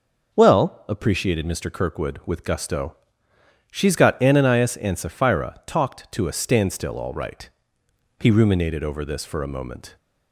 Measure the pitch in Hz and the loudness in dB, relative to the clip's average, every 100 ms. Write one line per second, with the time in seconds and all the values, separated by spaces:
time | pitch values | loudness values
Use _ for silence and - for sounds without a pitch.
0 | _ _ _ - 220 101 160 - - 107 | _ _ _ 4 6 6 2 -4 -10 -2
1 | 117 90 98 80 80 82 87 - 90 - | 0 0 0 -2 -4 -4 -6 -4 -4 -2
2 | 73 69 - 85 - 80 - 80 67 _ | -6 -6 -8 -6 -4 -6 -4 -6 -6 _
3 | _ _ _ _ _ _ _ - 196 170 | _ _ _ _ _ _ _ 0 0 4
4 | 127 - 131 143 131 120 120 - 104 87 | 4 4 4 4 4 2 0 -2 -4 -4
5 | 87 - 131 87 60 - - 170 135 - | -8 -2 0 0 -4 -10 -6 -4 -4 -6
6 | - - 82 - - 120 95 - 76 58 | -12 -6 -4 -4 0 0 0 -4 -8 -8
7 | 64 71 62 - - _ _ _ _ _ | -10 -8 -10 -12 -20 _ _ _ _ _
8 | _ _ 123 104 110 90 82 78 76 73 | _ _ 2 4 4 2 -2 -4 -6 -6
9 | 71 73 - 80 69 67 62 - - _ | -8 -8 -8 -8 -6 -8 -10 -14 -18 _
10 | _ _ _ | _ _ _